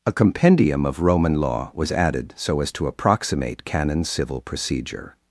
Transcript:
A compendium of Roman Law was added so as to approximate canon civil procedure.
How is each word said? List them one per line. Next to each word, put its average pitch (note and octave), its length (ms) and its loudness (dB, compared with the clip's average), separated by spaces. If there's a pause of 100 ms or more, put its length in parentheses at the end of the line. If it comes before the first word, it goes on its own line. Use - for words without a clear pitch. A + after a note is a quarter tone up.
A A2+ 80 -2
compendium G#2 720 4
of C#2 160 -2
Roman E2+ 360 4
Law C2 400 -2
was D#2 160 -2
added C2+ 440 0
so D2+ 240 -2
as C#2+ 120 -4
to D#2+ 160 -4
approximate C#2 760 -2
canon D2+ 380 -2
civil C#2 380 -4
procedure. - 760 -8 (140)